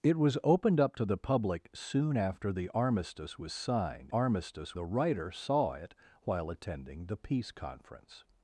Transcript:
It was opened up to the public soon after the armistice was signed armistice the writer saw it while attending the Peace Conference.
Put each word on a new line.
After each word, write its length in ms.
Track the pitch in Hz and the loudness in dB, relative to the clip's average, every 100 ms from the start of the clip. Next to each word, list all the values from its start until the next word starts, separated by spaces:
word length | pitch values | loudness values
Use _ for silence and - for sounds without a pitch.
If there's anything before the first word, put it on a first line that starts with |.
It 140 | 147 165 | 4 6
was 220 | 147 127 | 4 4
opened 360 | 143 185 226 160 | 4 4 6 4
up 160 | 135 | 4
to 100 | - | 2
the 120 | 104 95 | 0 0
public 520 | - 131 104 85 - | 2 2 2 -4 -8
soon 440 | - - 135 156 131 | -16 -2 0 2 2
after 340 | 95 92 104 | 0 -2 -4
the 180 | 95 90 | -2 -2
armistice 680 | 113 127 107 85 - 78 - | 0 2 2 0 -8 -10 -10
was 160 | - | -10
signed 580 | - - 120 85 64 - | -6 -2 0 0 -6 -4
armistice 680 | 117 127 98 - - 78 87 | 0 2 2 -2 -10 -10 -8
the 80 | |
writer 460 | 85 113 165 110 80 | -4 0 0 0 -4
saw 420 | - - 143 104 | -8 0 0 0
it 220 | 69 82 - - _ | -4 -14 -18 -20 _
while 300 | - 90 82 | -4 -2 -2
attending 560 | 85 - 76 65 73 87 | -6 -6 -8 -8 -12 -8
the 100 | 104 | -8
Peace 340 | - 131 110 | -2 -4 -4
Conference. 760 | - 69 65 - 64 _ - _ _ | -10 -12 -12 -18 -20 _ -20 _ _